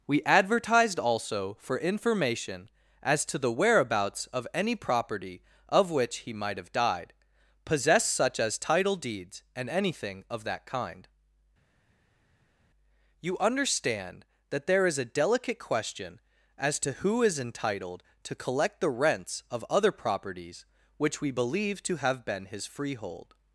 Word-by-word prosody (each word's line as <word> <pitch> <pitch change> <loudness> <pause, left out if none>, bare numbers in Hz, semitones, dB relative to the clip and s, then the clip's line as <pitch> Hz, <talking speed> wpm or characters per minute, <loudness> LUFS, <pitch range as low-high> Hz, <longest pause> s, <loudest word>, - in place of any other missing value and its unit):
We 145 +2 +2
advertised 230 +1 +5
also 110 -4 -1
for 130 - -3
information 165 - -1 0.3
as 150 +1 +3
to 165 - -3
the 130 -6 0
whereabouts 115 - +3
of 125 -1 -5
any 205 +9 +1
property 115 - -3 0.3
of 195 -3 +5
which 120 -6 0
he 120 - -10
might 105 -2 -5
have 95 -1 -12
died - - 0 0.5
possessed - - +5
such - - +1
as 110 -1 +1
title 190 - +2
deeds, 105 - -9
and 125 -1 -6
anything 155 - -3
of 115 -2 -7
that - - -6
kind. - - -7 2.1
You 180 +3 -3
understand 255 +7 0 0.2
that - - -4
there 190 0 +5
is 170 -6 +2
a 135 - -2
delicate 235 - 0
question - - -4 0.4
as 140 +1 +1
to 140 -2 0
who 215 - 0
is 190 -11 +4
entitled 95 -7 -5 0.2
to - - -8
collect - - -1
the - - +3
rents - - 0
of - - -6
other - - +5
properties 90 -3 -6 0.3
which 150 0 -1
we 145 -2 -1
believe 185 +12 -1
to 180 - -1
have 130 -4 -1
been 95 -1 -5
his 100 0 -8
freehold. 140 -5 -9
140 Hz, 145 wpm, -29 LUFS, -, 2.1 s, advertised